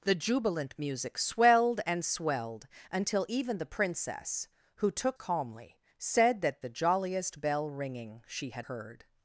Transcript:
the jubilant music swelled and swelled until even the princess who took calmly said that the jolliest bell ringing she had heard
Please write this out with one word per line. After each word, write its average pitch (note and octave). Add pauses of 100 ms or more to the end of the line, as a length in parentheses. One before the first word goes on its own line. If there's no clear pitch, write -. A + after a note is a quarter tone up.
the G3
jubilant F#3
music C#3
swelled A#3
and F3
swelled A#2 (260)
until G3
even A#3+
the D#3
princess - (300)
who G#3
took -
calmly A#2+ (200)
said A#3
that D3
the B2
jolliest F#3
bell D3
ringing B2
she -
had A#2
heard A#2 (200)